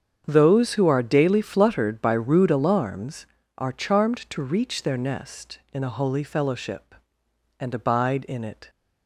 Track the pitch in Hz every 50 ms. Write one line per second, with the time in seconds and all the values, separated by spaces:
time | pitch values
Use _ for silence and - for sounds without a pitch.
0 | _ _ _ _ _ - 147 151 147 160 196 233 240 - - 214 196 160 139 127
1 | 123 110 - 143 151 180 196 214 208 - - 196 196 233 - - 113 104 113 113
2 | - 117 113 113 113 123 151 180 190 156 151 135 135 170 208 196 127 98 92 92
3 | 104 135 160 - - _ _ _ _ _ _ - 131 131 123 - - - 202 202
4 | 214 226 240 - - _ - - 143 127 160 208 254 - - - - 156 135 123
5 | 123 135 135 - 143 - - - - _ - _ _ _ - 139 135 131 104 -
6 | 139 135 131 143 147 - - 156 143 139 127 113 - - 98 - _ _ - _
7 | _ _ _ _ _ _ _ _ _ _ _ _ 135 123 127 120 _ 127 120 120
8 | 123 127 135 139 127 - 127 123 113 107 - _ - - _ _ _ _ _ _
9 | _